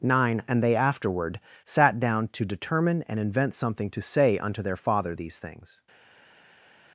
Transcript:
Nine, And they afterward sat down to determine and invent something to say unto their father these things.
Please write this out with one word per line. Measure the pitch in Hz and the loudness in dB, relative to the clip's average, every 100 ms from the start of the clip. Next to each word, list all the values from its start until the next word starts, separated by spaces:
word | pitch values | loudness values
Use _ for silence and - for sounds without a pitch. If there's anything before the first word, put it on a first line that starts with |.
Nine, | 127 127 120 113 - | 4 4 4 0 0
And | 120 | 2
they | 120 | 4
afterward | 113 135 131 104 90 82 85 - - | 4 2 0 -2 -2 -4 -6 -14 -20
sat | - - 143 113 | -4 4 4 4
down | 120 110 110 | 0 0 -2
to | - | -4
determine | 101 101 - 160 170 170 - | -4 -4 -2 0 2 0 -2
and | 110 | -4
invent | 107 110 135 | -2 0 -2
something | - 120 107 104 | -2 -4 -2 -6
to | 107 | -6
say | - 151 135 98 | -2 4 4 4
unto | 104 104 | -2 -4
their | 98 92 | -4 -2
father | - 104 87 | 0 0 -2
these | 85 82 - | -6 -8 -10
things. | 82 80 - - _ - _ - - - - - - - - | -14 -14 -20 -20 _ -20 _ -20 -20 -20 -20 -20 -20 -20 -20